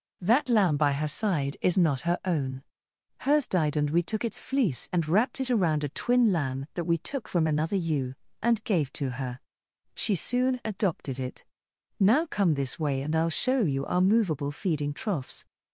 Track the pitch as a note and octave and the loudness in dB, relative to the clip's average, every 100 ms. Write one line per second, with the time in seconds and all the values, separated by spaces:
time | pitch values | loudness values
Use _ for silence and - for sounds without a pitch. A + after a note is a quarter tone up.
0 | _ _ F3+ C4 C4+ A3+ F#3 D3 C#3+ C#3 | _ _ 2 2 2 2 2 2 2 0
1 | D3+ - G#3+ E3 C#3 - F#3 F3+ E3 C3 | -2 -2 0 0 -2 0 0 2 2 2
2 | E3+ F3 F#3+ D#3+ C3+ C3 _ _ _ _ | -2 -2 0 -2 -2 -6 _ _ _ _
3 | _ _ C4+ D4+ - F3+ D3+ D3+ D3 E3 | _ _ 0 0 2 0 2 0 2 0
4 | - A3 A#3 - - C#4 G#3+ B2 - F3 | 0 -2 -4 -6 -4 0 0 0 -2 -2
5 | D3+ F3+ C4 - C4 A#3 F3 D3+ C#3+ - | 2 2 0 -4 -2 2 2 0 -2 -4
6 | - B3 A#3 F3 C3+ C3 C#3 - F3 E3+ | 0 2 4 2 0 -4 -6 -6 -2 -2
7 | - C4+ - E3+ D#3+ D3+ D#3+ G3 E3 D3+ | -2 -6 -2 0 2 0 0 -2 0 -2
8 | B2+ C3 - - A#3 A#3 - F#3 C#3 - | -2 -8 -20 -4 -2 0 0 0 0 -2
9 | C3+ A#2+ C3 B2+ _ _ _ _ _ - | -4 -2 -6 -6 _ _ _ _ _ -8
10 | - F#3+ - B3 B3+ B3+ - G3 F#3+ - | -2 0 0 0 0 -2 -6 0 -2 -2
11 | - C3 B2+ - _ _ _ _ _ _ | -6 -4 -6 -8 _ _ _ _ _ _
12 | F#3+ C4+ E4 - F#3 C#3 C3+ - D3+ C3+ | 2 2 0 0 0 2 -2 -2 -2 -2
13 | C#3+ D#3+ E3 - - C4+ F3 C3+ - F3+ | -2 0 0 -2 0 0 0 -2 -2 2
14 | F#3+ A3+ F#3 D3 C#3+ - F#3+ D3+ D3 C#3+ | 4 2 0 -2 -4 -4 -2 0 -2 -4
15 | - D#3+ - - - _ _ | -2 -2 -4 -12 -14 _ _